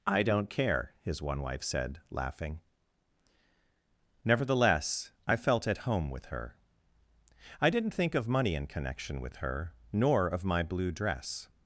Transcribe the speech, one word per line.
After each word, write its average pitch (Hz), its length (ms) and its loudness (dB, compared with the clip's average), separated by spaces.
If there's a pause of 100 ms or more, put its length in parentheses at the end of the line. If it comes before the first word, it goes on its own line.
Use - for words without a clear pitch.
"I 98 160 4
don't 104 260 4
care," 92 540 0
his 82 180 -4
one 71 220 -2
wife 67 180 -6
said, 65 480 -4
laughing;', 76 500 -6 (1700)
nevertheless, 120 880 4 (160)
I 110 80 4
felt 117 320 0
at 107 180 -2
home 92 240 0
with 65 160 -8
her. 58 320 -8 (1000)
I 147 100 4
didn't 226 240 0
think 170 220 0
of 117 120 2
money 123 280 2
in 71 100 -2
connection 69 560 -6
with 62 160 -8
her, 71 360 -6 (200)
nor 110 320 4
of 87 180 -4
my 87 200 2
blue 90 280 -2
dress. - 580 -6 (160)